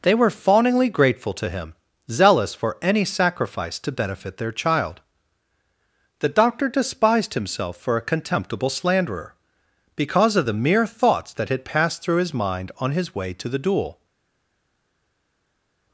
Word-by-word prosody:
They 185 +4 +5
were 230 -2 +4
fawningly 250 +6 +4
grateful 140 - +2
to - - -5
him, 85 -3 -9 0.3
zealous - - +5
for - - -4
any 195 +3 +2
sacrifice 180 -2 -2
to 150 - -6
benefit 95 -6 -6
their 115 0 -5
child. 160 +8 -1 1.2
The 150 - 0
doctor 235 - +3
despised 230 -4 +1
himself 90 -3 -5
for 120 +3 -1
a 115 - -7
contemptible 160 -4 -2
slanderer 180 +6 -2 0.6
because 190 +9 +2
of 175 -9 +2
the 115 - -1
mere 170 - +3
thoughts 230 +1 0
that - - -5
had 130 0 -3
passed 165 +1 0
through 170 -2 0
his 180 -2 -1
mind 95 -2 -4
on 130 +1 -2
his 175 +1 -3
way 95 -2 -6
to 90 - -9
the 135 +3 -3
duel. 190 +8 -2
165 Hz, 145 wpm, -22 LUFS, -, 1.2 s, They